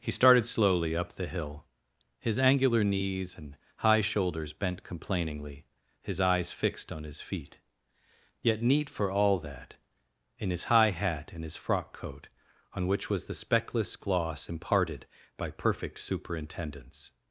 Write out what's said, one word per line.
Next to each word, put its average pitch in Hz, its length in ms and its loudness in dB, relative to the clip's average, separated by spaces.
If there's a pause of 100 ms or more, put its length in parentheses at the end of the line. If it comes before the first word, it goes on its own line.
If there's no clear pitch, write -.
He - 80 -4
started 123 380 6
slowly 90 480 2
up 87 180 -2
the 90 140 -6
hill, 73 380 -6 (520)
his 113 220 0
angular 131 440 4
knees 98 540 0
and 73 180 -10 (220)
high 110 240 4
shoulders 90 500 0
bent 90 300 -4
complainingly, 76 880 -4 (340)
his 92 180 -4
eyes 90 320 2
fixed - 400 -4
on 78 120 -6
his 73 180 -8
feet, - 380 -8 (840)
yet, 110 220 2
neat 139 260 2
for 98 220 0
all 101 260 4
that, 73 380 -10 (640)
in 101 100 -2
his 87 160 -2
high 113 240 4
hat 85 440 -4
and 80 100 -6
his 80 120 -6
frock - 380 -2
coat, 73 360 -10 (440)
on 92 140 -2
which 98 240 0
was 95 160 -2
the - 80 -6
speckless - 600 0
gloss 85 540 -2
imparted 85 560 0 (320)
by 82 140 -4
perfect - 480 -4
superintendence. 78 1120 -6 (200)